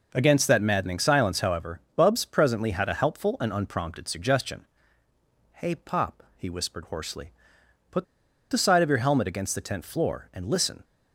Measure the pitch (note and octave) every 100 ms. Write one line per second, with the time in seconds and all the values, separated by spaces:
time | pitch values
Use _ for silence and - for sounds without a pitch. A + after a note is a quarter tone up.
0 | _ - C#3+ C#3+ - A#2 G#2+ G2 F#2 F2
1 | - C#3+ G#2 F2+ G2 E2+ E2+ E2+ _ -
2 | F3+ A#3 - - D3 A2+ A2+ F#2 G2 F2
3 | C#3+ - G3+ A3+ A2+ G2 G2 G2 E2+ -
4 | - - G#2 C3+ - - _ _ _ _
5 | _ _ _ _ _ _ E3+ E3 - F3
6 | G2 _ _ _ F#2 F2 - E2+ - E2
7 | D#2 D2+ C#2 _ _ _ _ _ _ F3
8 | - _ _ _ _ B3 - F3+ D#3+ C3
9 | C3+ C#3+ G#2 F#2+ F#2+ - - G2 - D#3
10 | C3+ - - F#2+ F2+ F#3 - - - _
11 | _